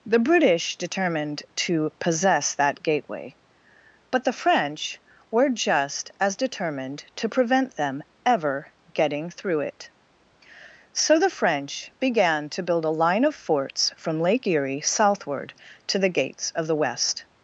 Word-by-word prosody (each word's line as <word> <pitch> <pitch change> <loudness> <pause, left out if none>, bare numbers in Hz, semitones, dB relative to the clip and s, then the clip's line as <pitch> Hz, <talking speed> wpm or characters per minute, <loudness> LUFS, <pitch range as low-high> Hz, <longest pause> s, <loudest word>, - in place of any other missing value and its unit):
The 230 0 +3
British 270 - +4
determined 165 -5 -3
to 155 -4 0
possess 170 -3 +2
that 140 -1 +1
gateway, 155 -3 -3 0.7
but 255 -2 0
the 265 - +1
French 195 - 0 0.3
were 235 +5 +4
just 200 - 0
as 195 0 +1
determined 155 - -5
to 225 - -2
prevent 260 +2 +2
them 145 -2 -3 0.2
ever 150 - +1 0.2
getting 155 0 0
through 170 -2 -3
it. - - -8 1.0
So 310 0 +5
the 390 +2 +4
French 140 - -2
began 170 - +2
to 190 - -5
build 170 -2 0
a 155 - 0
line 165 - +2
of 300 0 +2
forts 145 -5 0
from 160 -2 -4
Lake 200 +9 +1
Erie 140 -6 0
southward 200 +5 +1 0.4
to 205 - +2
the 195 0 +3
gates 170 -7 -2
of 165 -1 -2
the 160 -1 0
west. 150 0 0
170 Hz, 140 wpm, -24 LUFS, 150-230 Hz, 1.0 s, So